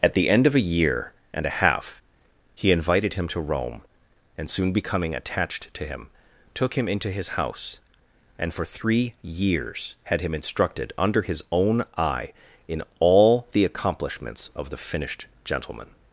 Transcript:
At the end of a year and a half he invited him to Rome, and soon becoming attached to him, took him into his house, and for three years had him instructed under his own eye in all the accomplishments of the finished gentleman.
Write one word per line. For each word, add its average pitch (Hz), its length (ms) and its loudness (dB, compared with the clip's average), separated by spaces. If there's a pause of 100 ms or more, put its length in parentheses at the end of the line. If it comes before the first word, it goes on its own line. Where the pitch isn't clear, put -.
At 87 100 2
the 87 160 4
end 120 180 6
of 135 80 2
a 139 40 6
year 85 540 0 (200)
and 76 120 -4
a 69 40 0
half - 520 -2 (540)
he 98 160 2
invited 87 420 2
him 87 160 -4
to - 120 -4
Rome, 65 420 -4 (560)
and 78 120 -8
soon 92 220 0
becoming 90 420 -2
attached - 600 -6
to - 120 -8
him, 64 220 -10 (460)
took - 240 -2
him 120 100 0
into 98 240 -2
his 95 180 -4
house, - 500 -4 (580)
and 85 160 -4
for 85 120 -4
three 117 560 0
years 85 840 -2
had - 180 0
him 85 120 -2
instructed 73 640 -2
under 101 240 2
his 85 300 -4
own 104 320 2 (140)
eye 73 340 -2 (360)
in 80 160 -4 (160)
all 107 520 8
the 104 140 4
accomplishments - 920 -4
of 73 140 -6
the - 80 -8
finished - 500 -6 (160)
gentleman. 62 440 -6 (260)